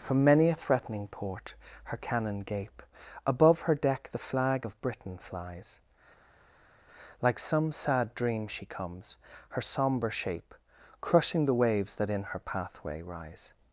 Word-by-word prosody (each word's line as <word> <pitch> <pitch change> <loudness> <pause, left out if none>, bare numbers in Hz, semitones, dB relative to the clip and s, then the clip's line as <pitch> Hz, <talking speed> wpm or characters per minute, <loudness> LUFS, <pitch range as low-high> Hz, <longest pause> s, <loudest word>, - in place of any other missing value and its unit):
From 135 0 +2
many 150 +3 +8
a 165 - +1
threatening 110 -8 -2
port 100 -2 -9 0.3
her - - -8
cannon 110 -4 -3
gape, 100 +1 -8 0.5
Above 160 +5 +6
her 160 - +2
deck 135 -2 -1
the - - -7
flag 130 -1 0
of 110 -1 -10
Britain 105 -7 -7
flies; 90 -1 -11 1.4
Like 125 -1 +3
some 155 0 +2
sad 125 -6 +1
dream 115 -3 -2
she 100 - -4
comes, 90 -1 -10 0.3
her - - -4
sombre 130 -4 +3
shape - - -4 0.4
Crushing 165 -2 +5
the 135 - +3
waves 110 -5 +2
that 105 0 -2
in 100 -1 -2
her - - -8
pathway 75 +2 -8
rise. 85 -2 -8
115 Hz, 145 wpm, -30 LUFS, 100-135 Hz, 1.4 s, many